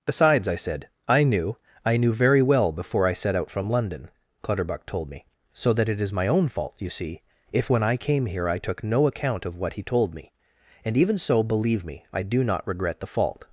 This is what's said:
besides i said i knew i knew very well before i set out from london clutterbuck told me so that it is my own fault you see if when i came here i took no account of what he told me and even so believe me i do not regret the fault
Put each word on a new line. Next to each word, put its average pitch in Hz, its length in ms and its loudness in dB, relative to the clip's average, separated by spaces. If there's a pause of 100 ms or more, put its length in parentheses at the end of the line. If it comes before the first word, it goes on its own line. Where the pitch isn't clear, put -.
besides 147 400 4
i 90 80 0
said 78 320 -6 (200)
i 139 160 4
knew 104 340 0 (280)
i 117 100 2
knew 120 160 4
very 127 300 4
well 127 300 4
before 90 340 0
i 92 80 2
set 98 220 -2
out 87 160 -2
from 98 180 -4
london 92 400 -4 (320)
clutterbuck 90 460 -4
told 80 240 -6
me 69 140 -16 (280)
so 120 200 0
that 110 160 2
it 104 120 -2
is 98 120 -2
my 95 140 0
own 165 200 2
fault 78 320 -6
you 92 100 -6
see 82 320 -8 (320)
if 120 160 0
when 117 140 4
i 117 140 2
came 139 280 0
here 90 240 -2
i 87 80 0
took - 260 -6
no 117 220 2
account 127 400 -4
of 87 120 -6
what 87 160 -4
he 98 100 -8
told 110 320 0
me 76 180 -16 (500)
and 113 140 0
even 190 200 2
so 117 260 2
believe 110 420 0
me 73 280 -14
i 95 100 -2
do 120 220 0
not 95 220 -2
regret 90 340 -4
the - 100 -8
fault - 420 -2